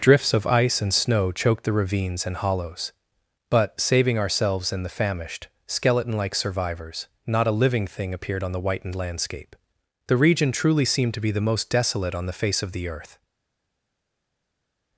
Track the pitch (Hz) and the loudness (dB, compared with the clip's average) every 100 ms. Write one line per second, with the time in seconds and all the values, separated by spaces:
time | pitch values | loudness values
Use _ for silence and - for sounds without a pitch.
0 | 131 139 - 110 101 120 123 - 101 - | 8 6 6 0 2 2 2 0 0 0
1 | - 110 92 90 120 113 - 107 95 101 | 2 2 0 2 2 2 0 0 0 0
2 | 92 90 92 90 98 95 85 85 - _ | -2 -4 -6 -2 -2 -2 -4 -8 -10 _
3 | _ _ _ _ _ 120 104 - - 127 | _ _ _ _ _ 2 2 -2 2 4
4 | 127 113 101 - 104 95 90 95 90 - | 4 0 -2 0 0 0 -4 -4 -6 -2
5 | 104 90 80 - - _ - - 131 123 | -2 -2 -8 -12 -14 _ -10 0 2 2
6 | 117 107 98 - 104 95 87 85 80 - | 0 -2 -2 -2 -4 -2 -4 -6 -10 -14
7 | - _ - 113 113 107 127 120 98 - | -16 _ -4 0 2 2 2 2 -2 -6
8 | 95 92 - 95 92 92 95 95 90 92 | -6 -6 -4 -4 -2 -2 -2 -4 -4 -6
9 | 90 85 - 69 - - _ _ _ _ | -6 -6 -8 -8 -14 -20 _ _ _ _
10 | - 123 156 165 143 - 156 156 127 - | 0 4 4 4 0 2 2 2 2 0
11 | 120 110 110 101 110 110 - 123 120 104 | 0 0 -2 0 0 0 0 0 0 -2
12 | 90 87 90 - 107 - 98 90 87 78 | -4 -4 -6 -2 -2 -2 -4 -6 -6 -8
13 | - - _ _ _ _ _ _ _ _ | -14 -20 _ _ _ _ _ _ _ _
14 | _ _ _ _ _ _ _ _ _ | _ _ _ _ _ _ _ _ _